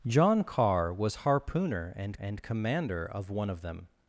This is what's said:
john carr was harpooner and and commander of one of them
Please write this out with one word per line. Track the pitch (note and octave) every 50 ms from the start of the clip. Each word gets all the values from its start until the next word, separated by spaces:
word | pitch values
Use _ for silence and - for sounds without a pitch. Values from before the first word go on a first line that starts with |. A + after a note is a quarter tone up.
| -
john | A#2+ A#2 C#3+ E3 G3+ A3 A3 G3
carr | - - - A#2 G#2 F#2+ F2 E2+ E2+
was | F2+ F#2+ G#2+ G#2+ -
harpooner | - - C#3+ C#3 C#3 - - - E3 F#3+ E3+ A2+ F2 E2 F2 -
and | - G2 G2+ G2+ -
and | G2+ G2+ G#2 G#2
commander | - - A2+ A2 G#2+ A2+ C3+ E3+ E3 A2+ F2+ E2+ E2
of | - - G2+ G2 F#2+
one | G2+ G#2 G#2 G2+
of | F#2 E2+
them | F2 E2+ E2 E2+ F2 - _ _ _